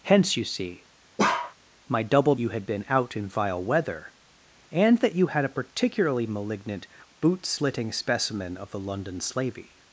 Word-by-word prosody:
Hence, 200 -1 +6
you - - -1
see, 90 -2 -6 1.0
my 115 -1 +1
double 140 +6 +5
you 115 -1 -1
had 115 -3 -5
been 100 +1 -4
out 130 -4 +2
in 105 -2 -4
vile 95 -3 -2
weather, - - -1 0.6
and 220 +7 +6
that 230 -7 +2
you 180 -1 +4
had 150 -2 +1
a 135 - -1
particularly 140 - 0
malignant 105 -2 -6 0.3
boot 175 +3 +2
slitting 130 -9 -1
specimen 105 -7 -1
of 100 +1 -13
the 105 - -8
London 95 -2 -7
slavey. 130 +4 -4
115 Hz, 155 wpm, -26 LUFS, 100-150 Hz, 1.0 s, Hence